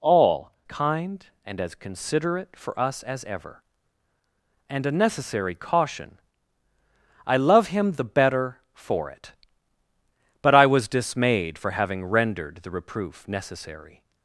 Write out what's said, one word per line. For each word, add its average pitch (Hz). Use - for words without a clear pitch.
All 120
kind 160
and 98
as 87
considerate 156
for -
us 131
as 127
ever, 92
and 139
a 143
necessary 131
caution; -
I 127
love 180
him 202
the 143
better 131
for 80
it; -
but 139
I 139
was 135
dismayed 117
for 98
having 95
rendered 90
the 92
reproof 87
necessary. 80